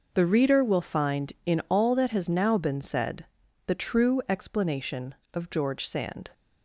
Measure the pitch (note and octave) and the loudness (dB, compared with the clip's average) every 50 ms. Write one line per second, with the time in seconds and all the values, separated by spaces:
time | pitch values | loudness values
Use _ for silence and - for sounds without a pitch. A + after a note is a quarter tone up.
0 | _ _ _ F#3+ F3 E3+ G3 A#3 B3+ C4+ C#4 C4+ C4+ A3+ G3 F3+ - - - D#3 | _ _ _ 2 4 4 6 4 6 6 4 4 4 4 2 0 0 0 -2 0
1 | D3 C#3+ C#3+ C#3+ C#3+ C#3 - _ _ F3 E3+ D#3+ - _ F#3 G3+ A3 A#3+ B3+ B3+ | 0 2 0 -2 -4 -6 -10 _ _ 0 0 0 0 _ 2 2 2 2 2 0
2 | C4 B3 A3 G3+ E3+ E3+ E3+ F3+ G3 A3 A3+ G3 D#3 D3 C#3 C#3 C#3 - - B2+ | 0 0 -2 -2 -2 0 0 0 2 2 2 2 0 -2 -4 -4 -6 -4 -4 -2
3 | A2+ - - - - _ _ _ _ _ _ _ _ - - - - - - A#3 | -2 -2 -6 -10 -14 _ _ _ _ _ _ _ _ -4 -4 -4 -4 0 2 2
4 | A#3+ B3 B3+ C4 - - G3 F#3 - - - G#3+ G3 E3+ C#3+ C3+ - - - B2+ | 4 4 2 0 0 -2 -4 -4 -4 -6 -2 -2 0 0 -2 -4 -6 -6 -8 -8
5 | B2+ C3 C#3+ _ _ _ - E3+ F3 F3 - D#3+ C#3+ C#3 C3+ - - - - D3+ | -8 -10 -12 _ _ _ -8 -8 -8 -4 -2 -2 -2 -2 -2 -4 -6 -4 -4 -4
6 | A#2 - - - F#3 - - _ _ _ _ _ | -6 -6 -8 -12 -14 -14 -18 _ _ _ _ _